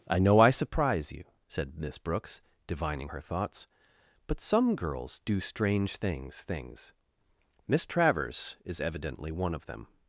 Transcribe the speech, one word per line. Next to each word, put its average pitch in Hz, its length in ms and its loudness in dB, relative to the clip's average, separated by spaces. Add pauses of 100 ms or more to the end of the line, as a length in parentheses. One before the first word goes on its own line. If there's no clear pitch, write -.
"I 90 100 2
know 98 220 8
I 113 100 10
surprise 127 640 0
you," 73 140 -14 (220)
said 71 300 -4
Miss 76 220 -6
Brooks, - 420 -6 (260)
divining 73 400 -4
her 73 140 -8
thoughts, - 460 -4 (600)
"but - 140 -4
some 233 340 4
girls 65 460 -4
do 101 200 0
strange 101 560 0
things 69 400 -4
things. 64 580 -10 (720)
Miss 151 220 0
Travers 98 800 2
is 82 160 -4
evidently 78 500 -4
one 85 240 -2
of 71 120 -10
them." 55 200 -12 (220)